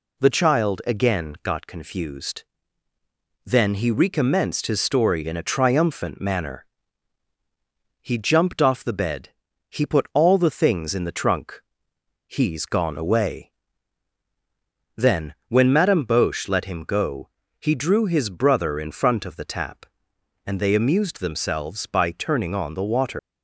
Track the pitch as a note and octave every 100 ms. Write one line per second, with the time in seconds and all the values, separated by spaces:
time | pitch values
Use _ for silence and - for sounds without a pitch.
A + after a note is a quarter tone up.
0 | _ _ C3+ - E3+ C3+ G#2+ F#2 - G#2+
1 | B2 F#2+ D#2 D2+ - D#2 - E2+ D2 F#2
2 | D#2 C#2 - - _ _ _ _ _ _
3 | _ _ _ _ - B2+ G2+ G2+ A#2+ A2+
4 | F#3 D#3+ B2+ F3+ G#2+ - - G#2+ - C3+
5 | A2 E2+ D#2 E2+ - - B2+ C3+ E3+ -
6 | G2+ - G2 F#2 D2+ C2 _ _ _ _
7 | _ _ _ _ _ _ _ _ _ _
8 | - A#2+ G#2 D#3+ F3+ - C#3 B2+ - G2
9 | F2 C#2 - _ _ _ _ - D3 D3
10 | - C#3+ E3+ F#3+ E3+ - D3+ F2+ D#2+ F#2+
11 | F2 - A#2+ E2+ - - _ _ _ _
12 | _ _ _ - A2 D#2+ - G2 E2 D2+
13 | E2 A2+ F#2+ C#2 - _ _ _ _ _
14 | _ _ _ _ _ _ _ _ _ -
15 | A#2+ F2 D2+ - _ A#2+ B2+ C#3+ F#3+ F#3
16 | A2 A#2 F#2+ C#2+ - F#2+ G2+ E2+ D#2 G2+
17 | E2+ C#2 C2 _ _ _ D3 C#3+ D3 G#3+
18 | G#3 E3 A2 F2 C#3 B2 E2 D2 D#2 -
19 | C3 A#2 F#2 - - F#2+ C#2+ - - _
20 | _ _ _ _ - G2 G2+ G#2 A#2 F#3+
21 | G3+ - F2+ D#2 - D#2+ D2+ G#2 - F#2+
22 | F2 E2+ - C#3+ F2 G2 D#2 D#2 G2+ A#2+
23 | C3 - _ _